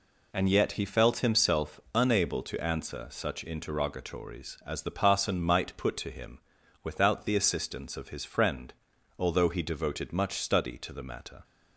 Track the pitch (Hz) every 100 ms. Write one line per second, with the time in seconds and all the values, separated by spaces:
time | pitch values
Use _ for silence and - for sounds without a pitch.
0 | _ _ _ 101 95 98 - - 98 -
1 | 113 120 120 107 - 78 73 - - 113
2 | 127 110 80 67 - - 80 82 - 62
3 | 60 - 76 - 85 80 - 76 73 69
4 | - 60 53 58 - - - 80 - -
5 | 101 98 - 92 85 90 - - 117 -
6 | - 67 57 60 _ _ _ _ 80 -
7 | 101 - - 104 - 80 - 65 69 73
8 | 67 73 - - 104 65 65 _ _ _
9 | _ - 90 85 87 90 80 76 78 71
10 | 65 87 98 - - 95 62 60 - 69
11 | 65 58 - - - _ _